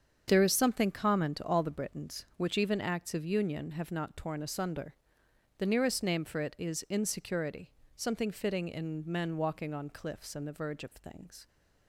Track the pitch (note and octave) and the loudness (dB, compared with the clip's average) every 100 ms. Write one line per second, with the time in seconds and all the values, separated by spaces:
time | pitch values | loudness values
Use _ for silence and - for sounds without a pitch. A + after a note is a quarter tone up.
0 | _ _ - F#3+ F#3+ - B3+ - G#3 - | _ _ 6 8 8 6 4 4 0 2
1 | G#3 G3+ D3+ D3 - E3+ D#3 D3 C#3 D3+ | 2 4 2 0 2 2 2 -4 -6 -6
2 | - - - - F3 - G3+ G#3 - F3 | -10 -12 -14 -2 0 2 2 2 0 -2
3 | - E3 D#3 G#3 G3 D3 D3+ D#3 E3 E3 | -2 -4 0 2 2 -2 -4 -6 -4 -4
4 | D3+ - E3 D3+ D3+ - F#3 D3+ C#3+ - | -4 -6 -6 -4 -4 -2 -2 -4 -8 -14
5 | _ _ _ _ _ - G3 A3+ C4 - | _ _ _ _ _ -2 2 4 2 2
6 | G3 E3+ D#3 D#3+ D3+ - E3+ D#3+ - G3+ | 0 0 0 -2 -4 -2 -4 -4 0 0
7 | G#3+ - - F3+ D3+ - F3 _ - - | 0 -2 -2 -2 -2 -6 -16 _ -20 -4
8 | A#3+ G#3+ A3 - G#3 F#3+ E3+ - D#3+ D#3 | -2 0 -2 0 0 0 -2 -4 -4 -4
9 | D#3 E3+ E3+ D#3+ D#3 D3+ D#3 D3 C#3+ - | -2 -2 0 2 0 0 -4 -4 -6 -6
10 | E3 - - D3+ D3 D3 D3+ D3 - - | -8 -8 -10 -8 -8 -4 -6 -4 -10 -14
11 | - - F3 - - _ _ _ | -16 -16 -16 -18 -20 _ _ _